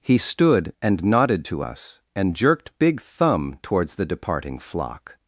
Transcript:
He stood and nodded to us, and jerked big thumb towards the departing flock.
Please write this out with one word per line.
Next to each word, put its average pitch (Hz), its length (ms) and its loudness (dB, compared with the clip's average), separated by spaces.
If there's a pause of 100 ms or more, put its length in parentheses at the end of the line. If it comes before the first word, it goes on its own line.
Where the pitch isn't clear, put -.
He 127 160 2
stood 117 640 2
and 101 220 0
nodded 110 420 2
to 76 160 -6
us, - 420 -10 (140)
and 95 200 0
jerked 139 420 0
big 156 220 2
thumb 80 640 -2
towards 90 320 -2
the 95 120 -4
departing 73 520 -6
flock. - 580 -10 (120)